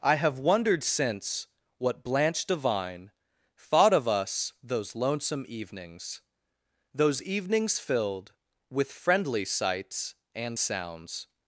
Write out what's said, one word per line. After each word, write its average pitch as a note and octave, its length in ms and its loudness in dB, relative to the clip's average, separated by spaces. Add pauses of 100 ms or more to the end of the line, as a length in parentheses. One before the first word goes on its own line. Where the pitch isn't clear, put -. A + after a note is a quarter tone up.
I D3 140 4
have C#3+ 240 0
wondered F#3 440 4
since - 640 -2 (300)
what - 260 -2
Blanche C#3+ 420 0
Devine G2+ 640 -2 (460)
thought F#3+ 360 6
of C3+ 140 4
us G2+ 460 0 (100)
those A#2 320 -4
lonesome C#3 520 -2
evenings F#2 760 -12 (720)
those C#3+ 300 2
evenings G#3 560 0
filled G2+ 540 -2 (360)
with C3+ 220 -2
friendly D3+ 540 0
sights - 720 -4 (200)
and A#2 240 -6
sounds. E2+ 680 -6 (200)